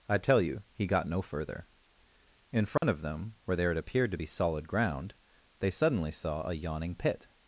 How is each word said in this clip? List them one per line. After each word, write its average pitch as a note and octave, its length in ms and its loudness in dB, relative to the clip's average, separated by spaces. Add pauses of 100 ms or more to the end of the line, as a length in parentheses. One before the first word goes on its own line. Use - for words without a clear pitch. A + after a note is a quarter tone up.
"I G#2 80 4
tell A#2+ 240 6
you" E2 220 -2 (100)
He G2+ 140 -2
got F2 200 4
no F2 140 0
further. - 460 -6 (840)
In A2 140 2
front - 240 0
of D#2 120 0
them, D#2 340 -6 (100)
where F#2 100 0
there F2 140 2
had E2 80 2
appeared A#2 340 0
to F2+ 60 -4
be D#2+ 100 -4
solid D#2+ 420 0
ground, F#2+ 460 -2 (460)
they G2 120 0
suddenly F#2 400 2
saw D#2 360 -4
a F2+ 60 -4
yawning E2 420 -4
pit. - 320 -2 (200)